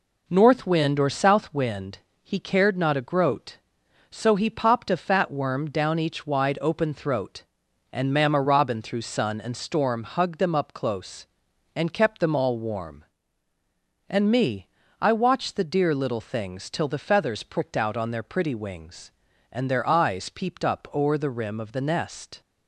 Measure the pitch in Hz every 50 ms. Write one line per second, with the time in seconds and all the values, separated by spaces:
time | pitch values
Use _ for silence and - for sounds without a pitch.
0 | _ _ _ _ _ _ 175 185 208 240 254 247 - 185 180 160 147 143 143 143
1 | 139 139 - - - 196 202 214 - - - 143 131 120 104 98 95 98 101 -
2 | _ _ _ _ _ - 208 185 _ - - 190 190 208 196 180 175 156 143 139
3 | 123 - - 180 180 147 - - _ - - _ _ _ _ _ _ _ _ _
4 | _ _ - - - 226 214 185 220 220 - - - 226 240 240 - - 190 151
5 | - - 196 190 190 - 143 139 135 131 131 135 151 151 131 156 151 156 160 165
6 | 160 160 - - - 143 143 135 135 139 143 - 139 156 160 - 165 156 143 -
7 | - 147 131 107 95 - _ - _ _ _ _ _ _ _ _ _ _ - 120
8 | 135 135 135 147 151 147 147 143 135 143 139 143 143 123 117 110 110 - - 117
9 | 113 - - - 113 107 107 107 95 120 120 - - - - 151 139 127 120 113
10 | 110 - - 175 180 180 165 - 196 175 165 147 - - _ - - 117 104 95
11 | - - - - - _ _ _ _ _ _ _ _ _ _ 139 165 170 - -
12 | 220 214 _ _ 175 160 156 139 131 127 120 117 113 113 107 98 85 78 76 73
13 | - _ _ _ _ _ _ _ _ _ _ _ _ _ _ _ _ _ _ _
14 | _ _ - 202 208 208 226 254 220 135 104 95 - _ _ _ _ _ _ _
15 | - 202 226 208 233 247 262 254 - - - - 190 147 180 190 185 165 147 135
16 | 135 127 120 113 - - - 117 101 92 92 92 - - - - 160 135 151 139
17 | - - 208 202 156 131 107 - - _ - - 151 _ - 127 113 107 104 120
18 | 113 117 117 113 110 _ - 190 175 156 127 107 104 98 92 82 80 80 - -
19 | - - _ _ _ _ _ _ _ _ - 120 131 127 131 127 - - 156 170
20 | 165 123 95 92 - - _ - 190 175 _ - - 135 104 - - - - 147
21 | 143 147 151 147 147 143 120 117 110 104 107 110 110 104 113 135 135 147 165 160
22 | 104 - - - - _ - - _ _ _ _ _